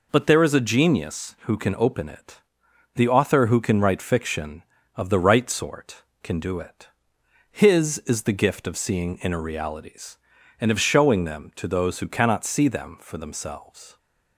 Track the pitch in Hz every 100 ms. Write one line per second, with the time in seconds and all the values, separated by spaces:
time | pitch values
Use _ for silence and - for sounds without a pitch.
0 | _ 147 117 156 165 143 110 117 170 117
1 | 76 - - _ - 107 - 95 123 123
2 | 76 - - - _ _ _ _ _ -
3 | 120 127 147 147 117 120 - 104 101 90
4 | - - - - 76 78 _ _ _ -
5 | 92 98 90 120 123 - 76 - - -
6 | _ _ - 85 92 90 78 _ - _
7 | _ _ _ _ _ - 208 175 151 147
8 | - 113 - 101 101 - - 82 - 92
9 | 87 90 95 85 80 78 78 78 76 -
10 | - - _ _ _ _ 113 107 - 143
11 | 147 101 85 78 73 - 92 90 90 -
12 | 90 - 117 104 - - 147 82 71 80
13 | - 92 78 73 87 73 - - - _
14 | _ _ _